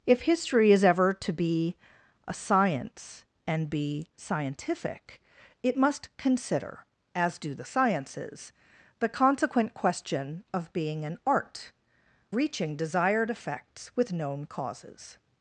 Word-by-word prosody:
If 250 0 +5
history 275 -10 +5
is 200 0 +7
ever 185 +1 +6
to 195 0 -4
be 165 +1 0 0.5
a - - -5
science 160 - 0 0.2
and 160 -2 -1
be 145 0 -3
scientific, 150 - -5 0.4
it 250 +1 +1
must 280 +2 +2
consider, 255 -2 -1 0.3
as 175 -1 0
do 150 -5 -7
the - - -12
sciences, 230 - -1 0.5
the 230 -2 +1
consequent 265 -1 +3
question 170 -3 -2
of 170 -3 -5
being 155 -3 -3
an 160 +4 -7
art 280 +1 0 0.6
reaching 230 - -1
desired 185 +8 +2
effects 235 -2 -8
with 245 -3 +1
known 145 -4 -4
causes. - - -10
185 Hz, 120 wpm, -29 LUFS, 155-245 Hz, 0.6 s, is